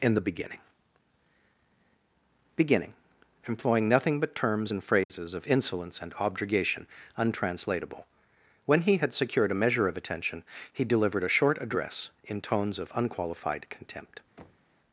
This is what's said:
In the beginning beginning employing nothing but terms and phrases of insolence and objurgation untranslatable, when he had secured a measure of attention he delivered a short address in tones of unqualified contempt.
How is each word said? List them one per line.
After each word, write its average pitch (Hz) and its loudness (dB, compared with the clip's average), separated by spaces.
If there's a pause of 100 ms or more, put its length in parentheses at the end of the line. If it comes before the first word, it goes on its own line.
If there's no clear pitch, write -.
In 117 4
the 104 2
beginning 87 -6 (2000)
beginning 139 4 (540)
employing 113 2
nothing 127 4
but 147 -2
terms 107 0
and 98 -2
phrases 92 0
of 87 -8
insolence 90 0
and 87 -12
objurgation 101 -2 (300)
untranslatable, 92 -2 (580)
when 156 4
he 190 4
had 151 -2
secured 120 2
a 98 0
measure 117 2
of 85 -2
attention 82 -8 (280)
he 135 -2
delivered 107 2
a 92 0
short 143 4
address - -6 (140)
in 104 -6
tones 101 0
of 87 -8
unqualified 85 -4
contempt. - -16 (720)